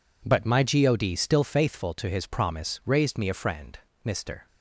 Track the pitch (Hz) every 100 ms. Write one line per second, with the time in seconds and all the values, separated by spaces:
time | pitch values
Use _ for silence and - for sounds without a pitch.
0 | _ _ 107 110 110 123 131 147 135 117
1 | 101 85 - 147 139 143 151 - 90 -
2 | 113 95 - - 92 80 78 - - 143
3 | 147 - 95 92 107 76 71 - _ _
4 | 113 98 - - _ _